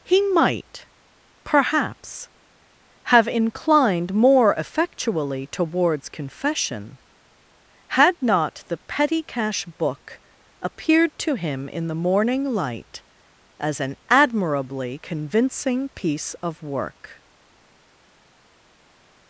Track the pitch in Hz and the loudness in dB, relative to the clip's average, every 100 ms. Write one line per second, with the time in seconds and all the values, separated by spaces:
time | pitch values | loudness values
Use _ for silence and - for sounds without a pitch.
0 | - 381 403 349 214 110 - - - _ | 4 2 4 2 2 -2 -10 -20 -20 _
1 | _ _ _ _ - 294 262 311 175 - | _ _ _ _ 0 0 2 -2 -4 -8
2 | - - - _ _ _ _ _ _ _ | -14 -16 -16 _ _ _ _ _ _ _
3 | - 240 220 233 226 - - 302 240 175 | 4 4 4 0 -2 -2 4 4 4 0
4 | 175 196 247 269 220 - - - 349 - | 0 4 6 8 4 2 -4 -2 -2 -2
5 | - 170 143 135 135 - 165 180 175 151 | -4 -2 -2 -4 -8 -4 -2 0 0 0
6 | - - 139 - 285 311 - 110 104 - | -6 -10 -12 -6 -4 -2 -6 -6 -12 -18
7 | _ _ _ _ _ _ _ _ _ - | _ _ _ _ _ _ _ _ _ 4
8 | 311 349 240 185 156 - - 170 - - | 4 4 2 2 2 -6 -8 -8 -6 -2
9 | 294 330 - 240 214 202 - - 151 135 | 0 0 -4 -4 -4 -4 -10 -4 -4 -4
10 | - - _ _ _ _ 185 - - 320 | -16 -20 _ _ _ _ -10 -6 2 2
11 | 330 - - 240 160 135 139 165 165 160 | 2 -2 -4 -2 -2 -4 -6 -6 -4 -2
12 | 175 196 226 262 277 220 139 117 - - | 2 2 2 0 -2 -2 -2 -6 -12 -20
13 | _ _ _ _ _ - 151 147 135 135 | _ _ _ _ _ -6 -6 -4 -6 -8
14 | _ 254 285 226 175 143 131 135 127 139 | _ 4 4 2 0 -2 -4 -6 -6 -8
15 | - 156 151 214 254 - 269 247 269 - | -8 -6 -2 0 0 -2 -4 -4 -6 -4
16 | 170 147 - - 175 156 151 135 92 _ | -4 -4 -8 -8 -8 -8 -8 -6 -6 _
17 | - - _ _ _ _ _ _ _ _ | -20 -20 _ _ _ _ _ _ _ _
18 | _ _ _ _ _ _ _ _ _ _ | _ _ _ _ _ _ _ _ _ _
19 | _ _ | _ _